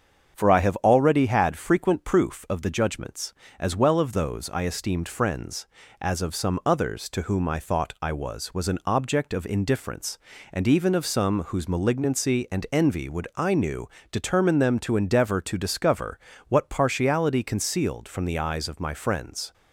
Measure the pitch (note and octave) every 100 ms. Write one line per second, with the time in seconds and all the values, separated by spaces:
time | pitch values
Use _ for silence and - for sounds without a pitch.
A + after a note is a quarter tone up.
0 | _ _ _ - G#2 F#2 G2 F2+ G#2+ B2+
1 | D3 D3 B2 B2+ F2 D#2 - F3+ - E3+
2 | - F#3+ D#2+ - - F2 F2+ D#2+ A2 -
3 | - - - _ - - F#2 F2+ C#3 D#3+
4 | C#3+ G2 D2+ A1+ - - F2+ - - F2
5 | E2 - A#2 C#2 - - - - - _
6 | F2+ F2 F2 - G2 F2+ - D#3+ C#2 A1+
7 | - - F2 G2 E2+ D#2 - E2 - -
8 | D#2+ D2+ C2+ A1 - F#2 F2+ F#2+ - A#2+
9 | B2+ D3 - F#2+ D#2+ G2+ G2 C3 - A#1
10 | - - - - - - F#2+ E3 F#3 F#3
11 | D3+ B2 G2 G2+ E2+ F#2+ E2+ F2 G#2 B2
12 | C#3 C3 C#3 B2 - F#2+ - D3 D#3+ F2
13 | C2+ E2 E2+ - F3 F3+ E2+ B1+ A#1+ -
14 | _ G#2 - F#3 F#3 D#3 B2+ A#2+ - A2
15 | G2 A#2+ A#2 G2 - G2 F#2+ - E3+ B2+
16 | A1+ - - - _ C#3+ - - C3+ -
17 | C3 D#3 D#3+ C3 - G#2+ - F#3 A#2 A#1+
18 | - - F2 E2 D#2+ D#2+ D#2 D2+ D#2 D2
19 | - F2+ A#1+ - - _ _